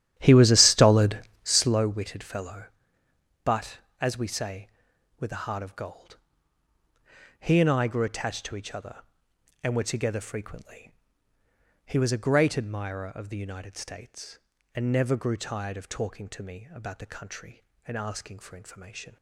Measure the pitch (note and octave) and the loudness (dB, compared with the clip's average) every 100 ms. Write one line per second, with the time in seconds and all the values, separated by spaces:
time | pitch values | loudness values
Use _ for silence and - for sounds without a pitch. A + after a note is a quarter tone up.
0 | _ _ - C3 A2+ A#2 - - A2 G#2+ | _ _ 10 10 10 8 6 8 8 8
1 | G#2+ - - _ - - B2 A2 A2 G#2 | 4 0 -14 _ 0 0 2 0 0 -4
2 | F#2+ G2+ - G2+ F2+ G2 G#2 _ _ _ | -10 -12 -10 -10 -10 -14 -18 _ _ _
3 | _ _ _ _ - A2 - - _ _ | _ _ _ _ 0 0 -2 -20 _ _
4 | B2+ A#2+ A2+ - G#2 G2 G2+ _ _ _ | -4 -2 -6 -4 -8 -10 -16 _ _ _
5 | _ _ A2+ G#2 - G2+ F#2+ - F#2+ - | _ _ -8 -8 -6 -6 -8 -10 -12 -12
6 | _ - _ _ _ _ _ _ _ _ | _ -20 _ _ _ _ _ _ _ _
7 | _ - - _ - E3+ D#3+ C3 B2 A#2 | _ -20 -20 _ 2 4 6 4 0 0
8 | A2 - A#2 - - G#2 - G#2 G2 - | -2 -2 -6 -8 -10 -12 -10 -12 -14 -18
9 | _ _ _ _ _ _ B2+ A#2+ G#2 A#2+ | _ _ _ _ _ _ -4 -2 -2 -2
10 | A#2 G#2+ - A2 - B2 - - - _ | -2 -4 -8 -10 -10 -16 -16 -20 -20 _
11 | _ _ _ _ _ _ _ _ - C#3 | _ _ _ _ _ _ _ _ -4 0
12 | B2+ A#2+ C3 C#3+ D#3 - G#2+ G#2 G2+ F#2+ | 0 0 2 4 4 0 -6 -8 -6 -8
13 | F#2+ - G#2 G#2 G2 F#2+ G2 - - F#2 | -10 -12 -10 -8 -8 -10 -12 -14 -14 -14
14 | - - - - _ _ _ - B2 B2+ | -16 -18 -18 -20 _ _ _ -6 0 0
15 | B2+ B2+ B2 A2+ - G#2+ G2+ G2 - - | 0 0 0 -4 -6 -8 -6 -10 -12 -6
16 | G#2+ - G2+ - F#2+ F#2 B2 C#3+ A2 F#2+ | -6 -8 -14 -12 -14 -14 -16 -14 -12 -12
17 | - - G2+ - - - _ _ - A#2 | -14 -14 -14 -16 -16 -20 _ _ -10 -8
18 | G#2+ G2+ - F#2+ - F2+ - - F#2 - | -8 -8 -14 -18 -18 -18 -18 -20 -16 -16
19 | - A#2 | -18 -20